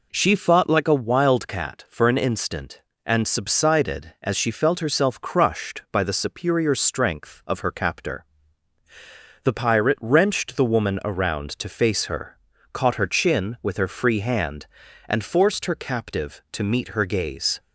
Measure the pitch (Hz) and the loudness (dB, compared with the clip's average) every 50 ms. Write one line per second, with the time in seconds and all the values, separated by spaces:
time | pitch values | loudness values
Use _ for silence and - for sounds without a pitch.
0 | _ _ - - - 190 208 190 - - 170 180 - - 156 160 147 - 151 139 | _ _ -6 0 2 2 2 2 4 4 6 6 6 4 2 2 4 2 2 2
1 | 113 110 123 131 143 139 131 117 - - - 92 80 69 - - - _ _ - | 2 2 2 4 4 4 4 2 0 -4 -6 -6 -6 -6 -10 -16 -20 _ _ 2
2 | 117 120 123 135 - 131 113 - - - 90 76 67 - - - _ _ _ _ | 4 4 4 2 0 0 -2 -2 -4 -6 -8 -8 -10 -12 -18 -20 _ _ _ _
3 | _ - 117 113 110 - - 120 101 - - - - 156 160 156 131 - 69 71 | _ 0 0 0 0 0 -2 -6 -4 -2 -2 2 2 2 2 2 0 -2 -4 -8
4 | 76 80 - _ - 98 98 - - 117 110 - 156 156 180 170 165 147 - - | -10 -16 -20 _ -6 -4 -4 -2 -2 -4 -2 0 0 0 0 0 -4 -4 0 0
5 | 143 131 - - - - - 180 165 107 - - - - - - _ _ - 104 | 0 0 0 -4 -12 -2 2 2 2 2 0 -6 -12 -12 -12 -14 _ _ -2 0
6 | 95 92 95 - - 104 _ - - 170 170 165 160 151 135 - - - - - | 0 0 -2 -2 -4 -6 _ -4 -2 -2 0 2 2 2 0 2 0 -2 0 0
7 | 127 98 80 73 - - - - _ - 92 - - 90 - - 95 87 - - | 0 0 0 -4 -10 -18 -20 -20 _ -6 -4 -2 -2 -6 -4 -2 -2 -2 -2 -4
8 | - 76 65 - _ _ _ _ _ _ _ _ _ _ _ _ _ _ - - | -8 -8 -8 -8 _ _ _ _ _ _ _ _ _ _ _ _ _ _ -20 -20
9 | - - - - - - - _ _ 131 117 - 127 117 113 110 107 127 - - | -20 -20 -20 -20 -20 -20 -20 _ _ -4 -2 0 0 2 4 4 4 2 0 0
10 | - 113 131 156 190 208 190 - - - - - 131 117 113 113 107 101 95 98 | 0 4 4 4 4 4 0 -4 -6 -6 -2 0 0 2 2 2 2 0 -2 -2
11 | - 107 95 87 92 87 78 73 73 71 - _ - 95 - - 123 113 101 - | -4 -4 -2 0 0 0 0 -2 -6 -8 -10 _ -10 -12 -2 0 0 2 2 -2
12 | - - 82 71 - - - _ _ _ _ _ _ _ - - 131 123 - - | -4 -4 -6 -8 -8 -12 -18 _ _ _ _ _ _ _ -6 0 0 0 2 2
13 | 101 87 - - - 180 156 107 92 104 120 - - 104 90 - 95 92 - - | -2 0 0 0 2 2 2 2 -2 -4 -8 -4 -4 -4 0 0 -2 -2 -2 0
14 | - 123 113 104 101 120 127 107 85 73 73 73 - _ _ - - - - - | 2 2 2 2 0 -2 0 0 -2 -2 -4 -10 -14 _ _ -20 -20 -20 -20 -20
15 | _ - - 113 104 - - 170 196 208 - - - - 170 _ - - 127 117 | _ -2 -2 -2 -2 0 2 4 4 4 2 -2 -4 -6 -6 _ -4 -6 -6 -6
16 | - - - 90 76 73 - - _ _ - - 110 101 117 127 - - - 110 | -6 -4 -6 -6 -6 -6 -10 -18 _ _ -6 -4 -2 0 0 -2 -2 -4 -2 -2
17 | 101 90 101 95 85 76 67 67 - - - - _ _ | 0 0 0 -2 -2 -4 -6 -4 -4 -4 -4 -4 _ _